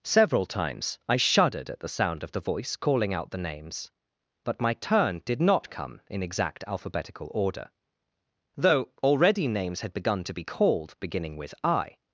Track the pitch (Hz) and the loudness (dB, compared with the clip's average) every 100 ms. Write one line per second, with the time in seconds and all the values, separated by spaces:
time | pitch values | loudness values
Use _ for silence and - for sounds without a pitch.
0 | - 220 208 110 92 104 78 58 - - | 4 4 6 2 0 -2 -2 -4 -8 -8
1 | - 123 - - 165 80 76 - 82 - | -2 0 4 4 4 0 -8 -8 -8 -2
2 | 95 82 - 98 92 87 127 - 151 131 | -2 -2 -6 -4 -2 -4 -4 -4 0 2
3 | 104 90 - 92 85 76 78 - - _ | 0 -2 -4 -6 -6 -8 -12 -12 -14 _
4 | _ _ _ _ - - 117 117 - 214 | _ _ _ _ -6 -2 -2 -2 2 4
5 | 135 85 - 120 175 190 - - 67 57 | 4 0 -4 2 4 4 0 -8 -8 -10
6 | _ 98 92 98 85 - - 98 98 85 | _ -4 -4 -2 -2 -4 -8 -6 -4 -6
7 | - - 76 110 98 - - _ _ _ | -6 -10 -6 0 -2 -2 -14 _ _ _
8 | _ _ _ _ _ - 175 147 - _ | _ _ _ _ _ 0 2 2 0 _
9 | 135 143 180 208 139 104 90 87 98 101 | 2 6 4 4 0 0 -2 -4 -6 -2
10 | 101 101 87 90 82 - 202 95 80 - | 0 -2 -4 -8 -10 2 2 2 -4 -10
11 | 90 92 80 76 73 - 165 147 71 - | -6 -4 -4 -8 -12 -4 0 0 -2 -10
12 | _ | _